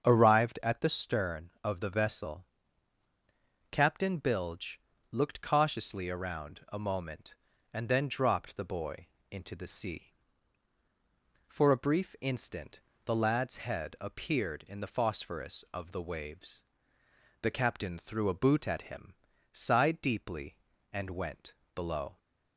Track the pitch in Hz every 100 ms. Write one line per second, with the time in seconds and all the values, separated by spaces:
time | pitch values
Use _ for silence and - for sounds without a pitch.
0 | 123 117 113 110 117 - 117 117 160 -
1 | - 117 92 80 87 _ 107 92 101 101
2 | 107 - 82 76 - _ _ _ _ _
3 | _ _ _ _ _ _ _ - 147 -
4 | 190 175 135 107 85 85 - - _ _
5 | _ 117 147 - - 151 151 - - 98
6 | 90 90 90 82 76 73 - 104 104 95
7 | 82 76 - - _ _ _ 110 113 127
8 | 143 - 127 92 - - 92 90 76 -
9 | - _ _ 98 - 85 90 - 98 82
10 | - _ _ _ _ _ _ _ _ _
11 | _ _ _ _ _ - 147 131 143 165
12 | 185 - 135 127 - 85 76 - _ _
13 | - 113 110 120 131 - 113 95 76 -
14 | 101 - - 147 92 76 - 101 101 -
15 | 113 104 - 82 65 - - 92 85 92
16 | 85 82 73 82 - - _ _ _ _
17 | _ _ _ _ 113 - 123 - 98 85
18 | - 110 104 85 131 147 - 80 - -
19 | - _ _ _ _ - - 120 147 165
20 | 139 107 - 80 71 _ _ _ _ 101
21 | 95 90 82 - - _ _ - 85 78
22 | 69 - _ _ _